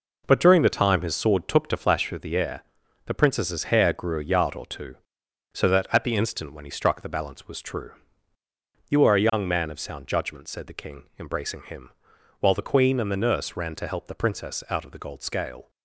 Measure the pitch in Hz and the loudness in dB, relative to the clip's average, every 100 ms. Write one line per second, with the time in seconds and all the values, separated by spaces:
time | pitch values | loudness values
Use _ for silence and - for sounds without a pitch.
0 | _ _ - 135 175 185 120 - 101 92 | _ _ 2 6 8 8 4 4 2 4
1 | 85 - 113 95 - - - 98 - 82 | 0 0 2 2 4 0 2 -2 2 2
2 | - 85 82 85 78 67 _ _ _ _ | 0 -6 -4 -2 -2 -6 _ _ _ _
3 | - - 143 123 92 87 - 113 92 82 | -10 2 2 2 -4 -4 0 4 4 0
4 | 87 80 76 92 78 - 62 - 71 - | -4 -4 0 2 2 -4 -12 -12 -12 -14
5 | _ _ _ _ _ - 95 95 - 120 | _ _ _ _ _ 0 2 2 2 0
6 | 123 104 110 - 73 73 71 - - - | 2 0 -2 -4 -10 -12 -12 0 0 0
7 | 80 80 76 69 - - - 82 60 - | -6 -6 -6 -12 -14 -14 -8 -8 -10 -20
8 | _ _ _ _ _ _ _ _ _ 143 | _ _ _ _ _ _ _ _ _ 4
9 | 131 101 110 110 92 87 80 76 - 76 | 6 6 2 0 0 -2 -2 -8 -10 -10
10 | 71 85 - 71 76 - 76 - - 71 | -4 -2 -2 -12 -12 -12 -12 -12 -12 -14
11 | _ - 80 76 71 76 - 76 64 _ | _ -14 -6 -6 -6 -10 -12 -14 -16 _
12 | _ _ _ _ 98 95 - 139 131 131 | _ _ _ _ 2 2 2 4 4 2
13 | 101 98 117 80 - - 85 80 82 90 | 0 0 0 0 -4 -6 -6 -6 -6 -6
14 | - - 113 101 73 - - 85 71 - | -8 -2 -2 -2 -8 -10 -6 -6 -6 -12
15 | 78 71 - 98 73 62 - _ | -12 -10 -6 -6 -6 -10 -18 _